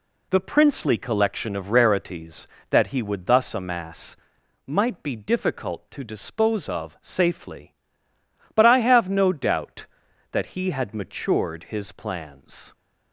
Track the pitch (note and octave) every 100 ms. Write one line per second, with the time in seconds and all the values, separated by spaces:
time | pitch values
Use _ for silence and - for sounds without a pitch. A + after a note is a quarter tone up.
0 | _ _ _ F#3 - - D4+ - D3+ A2+
1 | - G#2 G2+ - A2 G2+ F#2+ A#2 A#2 G2
2 | - F2 D#2+ - - - _ B2+ G#2 C3+
3 | G#2 G2+ F#2 B2+ - G#2 F#2 F2 E2 -
4 | - - _ _ _ _ - D#3+ A#3 F#3
5 | D3 A2+ G#2 A3+ E3+ - G#2 E2+ _ -
6 | A#2+ G#2+ - - A3 A3 - F2 E2 _
7 | - - F3 - - D2+ D2+ _ _ _
8 | _ _ _ _ _ - A3+ B3+ A3+ B3
9 | F#3 G3 F#3+ D#3 A2 E2 D2+ - - _
10 | _ _ _ G#2+ - F3+ F#3 C3+ A2+ G#2+
11 | F#2+ - - D3+ F2+ E2 - G#2+ G2+ -
12 | A2 F2+ D2+ C#2 _ - - _ _ _
13 | _